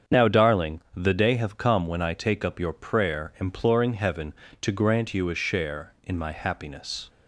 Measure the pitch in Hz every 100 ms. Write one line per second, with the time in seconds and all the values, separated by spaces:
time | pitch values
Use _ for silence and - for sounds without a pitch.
0 | _ 127 113 110 113 101 80 78 _ -
1 | 90 92 107 123 110 - 123 107 85 85
2 | 85 85 110 104 92 - 85 - - 113
3 | 92 76 76 - 95 - 120 117 120 107
4 | 101 80 78 - - - - 101 107 113
5 | 113 98 90 82 - 95 76 73 76 _
6 | - 87 78 78 95 87 76 69 - -
7 | - _